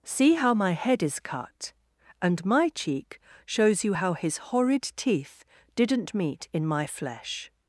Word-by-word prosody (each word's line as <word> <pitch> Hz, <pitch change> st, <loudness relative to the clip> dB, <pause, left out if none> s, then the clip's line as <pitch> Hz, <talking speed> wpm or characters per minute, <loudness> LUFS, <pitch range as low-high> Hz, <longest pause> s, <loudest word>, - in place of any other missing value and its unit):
See 280 Hz, +4 st, +5 dB
how 250 Hz, -7 st, +4 dB
my 200 Hz, -5 st, +2 dB
head 230 Hz, +6 st, +1 dB
is 150 Hz, -4 st, -1 dB
cut, -, -, -9 dB, 0.5 s
and 175 Hz, -1 st, +1 dB
my 290 Hz, -, +4 dB
cheek 150 Hz, -, -6 dB, 0.3 s
shows 215 Hz, -4 st, +3 dB
you 210 Hz, -2 st, +1 dB
how 185 Hz, -2 st, 0 dB
his 160 Hz, -1 st, -3 dB
horrid 255 Hz, 0 st, +1 dB
teeth 180 Hz, -, -2 dB, 0.3 s
didn't 240 Hz, 0 st, +1 dB
meet 165 Hz, -9 st, -3 dB
in 160 Hz, -2 st, -1 dB
my 150 Hz, -1 st, 0 dB
flesh." -, -, -8 dB
205 Hz, 155 wpm, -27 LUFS, 165-250 Hz, 0.5 s, See